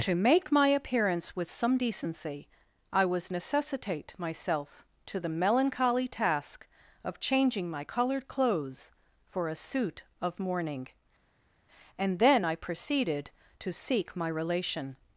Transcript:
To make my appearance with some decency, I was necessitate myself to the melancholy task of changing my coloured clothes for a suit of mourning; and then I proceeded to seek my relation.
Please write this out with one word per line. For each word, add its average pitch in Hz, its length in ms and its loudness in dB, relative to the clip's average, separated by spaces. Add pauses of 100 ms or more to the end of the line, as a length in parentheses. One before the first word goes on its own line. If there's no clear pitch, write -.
To 185 140 0
make 247 360 4
my 285 180 6
appearance 226 680 0
with 175 160 -4
some 254 260 2
decency, 170 720 -4 (440)
I 190 140 4
was 180 240 0
necessitate 202 880 -4
myself 160 680 -4 (220)
to - 140 -6
the 165 100 -4
melancholy 247 800 2
task - 600 -2 (360)
of 175 160 -6
changing 254 500 0
my 151 140 -6
coloured 254 440 -2
clothes 170 680 -2 (340)
for 170 220 -2
a 160 80 -2
suit - 480 -4 (180)
of 180 180 -4
mourning; 170 480 -2 (1080)
and 190 200 0
then 233 260 6
I 165 140 0
proceeded 170 760 -2 (300)
to 175 140 -4
seek - 420 -2
my 170 120 -2
relation. 160 680 -2 (200)